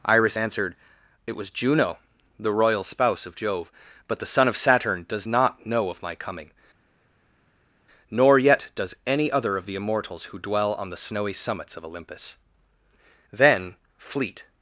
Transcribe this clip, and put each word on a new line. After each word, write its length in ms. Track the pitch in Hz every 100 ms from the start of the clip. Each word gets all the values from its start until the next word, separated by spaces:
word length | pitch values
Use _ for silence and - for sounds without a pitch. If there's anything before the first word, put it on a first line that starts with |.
Iris 340 | - 113 110 110
answered, 400 | 110 110 95 - _ _ _ _ -
"It 60 |
was 160 | 110 98
Juno 480 | - 123 151 98 82 _ _ _ -
the 120 | 107
royal 320 | 104 113 107 92
spouse 400 | - 123 92 -
of 100 | -
Jove, 340 | 107 95 82 _ - - -
but 120 | 113
the 120 | -
son 160 | - 127
of 80 | 110
Saturn 500 | 139 123 113 90 87
does 180 | 107 104
not 400 | 120 127 - 110
know 240 | 117 95
of 140 | 87
my 120 | 87
coming, 360 | 82 - 90 76 _ _ _ _ _ _ _ _ _ _ _ _ _ _ _ _
nor 280 | 110 135 139
yet 320 | 135 135 -
does 220 | - 95 - -
any 240 | 139 151
other 280 | 139 113 98
of 80 | 92
the 80 |
immortals 500 | 98 104 107 - 87 -
who 120 | 95
dwell 340 | 101 104 104
on 160 | 104 98
the 80 | 90
snowy 380 | - 104 104
summits 420 | 95 - 98 80 -
of 80 |
Olympus." 520 | 80 85 80 85 - - _ _ _ _ _ _ _ _ _
Then 460 | 107 143 104 90 - _ _
fleet 460 | - 143 117 - - _